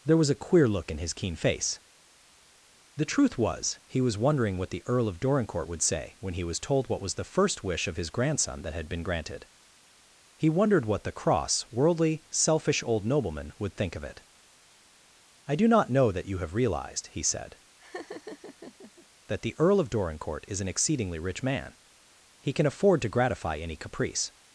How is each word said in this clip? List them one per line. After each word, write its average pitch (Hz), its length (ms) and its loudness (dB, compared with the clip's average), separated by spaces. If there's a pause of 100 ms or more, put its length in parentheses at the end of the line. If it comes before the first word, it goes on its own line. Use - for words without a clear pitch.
There 160 140 6
was 147 140 4
a - 140 -2
queer 160 220 8
look 98 240 0
in 76 100 -6
his 82 140 -4
keen 90 220 -4
face. - 460 -2 (1120)
The 147 100 -2
truth - 320 2
was, - 480 -2
he - 160 -2
was 120 160 2
wondering 117 400 2
what 90 140 -4
the 87 140 -6
Earl 123 240 0
of 87 100 -8
Dorincourt 123 480 0
would 82 140 -6
say - 400 -4
when 95 140 -6
he 90 80 -4
was 85 160 -4
told 135 280 0
what 101 140 -2
was 98 140 -6
the 95 100 -6
first - 380 0
wish 87 240 -2
of 90 100 -6
his 85 120 -4
grandson 120 540 -2
that 80 100 -8
had 82 140 -6
been 85 160 -6
granted. 82 440 -6 (920)
He 156 120 2
wondered 180 360 4
what 101 180 0
the 92 80 -4
cross, - 580 0
worldly, 160 600 2
selfish - 540 2
old 110 220 0
nobleman 87 540 -2
would 101 160 -4
think 98 220 -2
of 73 80 -8
it. - 180 -14 (1300)
"I 147 80 0
do 214 100 4
not 220 240 4
know 127 220 6
that 92 140 -4
you 95 100 -2
have 85 160 -4
realized," 90 540 -2
he 82 160 -8
said, - 340 -4 (1700)
"that 101 160 -4
the 113 160 -4
Earl 190 200 6
of 135 100 0
Dorincourt 82 580 -2
is 95 120 -6
an 98 80 -2
exceedingly 92 520 -2
rich 92 240 -4
man. 104 320 -4 (640)
He 143 120 -4
can 151 140 2
afford 170 360 4
to 113 120 -4
gratify 92 440 0
any 80 180 -6
caprice. - 560 -6 (240)